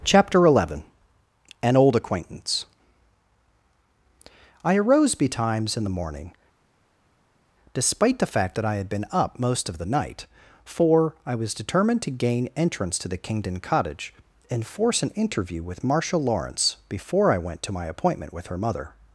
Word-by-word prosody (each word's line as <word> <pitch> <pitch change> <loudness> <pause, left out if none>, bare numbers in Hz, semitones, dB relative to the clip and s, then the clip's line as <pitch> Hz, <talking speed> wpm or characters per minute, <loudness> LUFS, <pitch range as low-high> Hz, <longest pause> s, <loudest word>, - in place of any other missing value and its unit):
CHAPTER 195 -3 +7
eleven 80 - +4 0.8
An 120 +2 +4
Old 135 -1 +7
Acquaintance 115 - -2 2.0
I 180 +3 +4
arose 265 +7 +5
betimes 115 -5 -1
in 115 - -2
the 100 - -3
morning, 80 -6 -8 1.4
despite 210 - +2
the 190 - +1
fact 95 - -2
that 115 - -2
I 105 -1 -1
had 100 -2 -6
been 105 0 -4
up - - 0
most 125 0 -1
of 80 - -10
the 85 - -8
night, - - -3 0.4
for 160 -2 +3
I 125 - -4
was 110 -1 -3
determined 195 - +1
to - - -4
gain 120 -1 -1
entrance 120 - -1
to - - -8
the 90 0 -6
Kingdon 95 -2 -6
cottage - - -3 0.3
and 115 -2 -4
force 230 - +1
an - - -3
interview 105 - -3
with 90 +4 -12
Marcia 160 +6 +1
Lawrence 110 - 0
before 180 - +2
I - - +1
went 85 -1 -8
to - - -5
my 90 -3 -6
appointment 80 - -3
with 85 +2 -11
her 90 - -7
mother. 115 +2 -5
115 Hz, 155 wpm, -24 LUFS, -, 2.0 s, CHAPTER